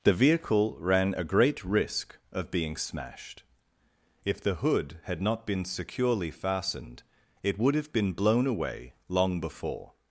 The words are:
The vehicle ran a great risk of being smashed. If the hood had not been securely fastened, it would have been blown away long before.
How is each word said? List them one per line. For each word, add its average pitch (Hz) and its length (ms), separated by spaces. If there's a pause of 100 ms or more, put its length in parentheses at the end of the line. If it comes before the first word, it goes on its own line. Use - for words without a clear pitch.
The 101 100
vehicle 113 640
ran 95 340
a - 100
great 107 400
risk - 540 (140)
of 90 180
being 80 260
smashed. - 680 (800)
If 98 160
the 95 140
hood 82 480
had 87 180
not 110 240
been 95 180
securely 95 680
fastened, - 720 (400)
it 98 160
would 135 160
have 151 180
been 101 200
blown 110 340
away 65 460 (140)
long 92 320
before. 69 520 (180)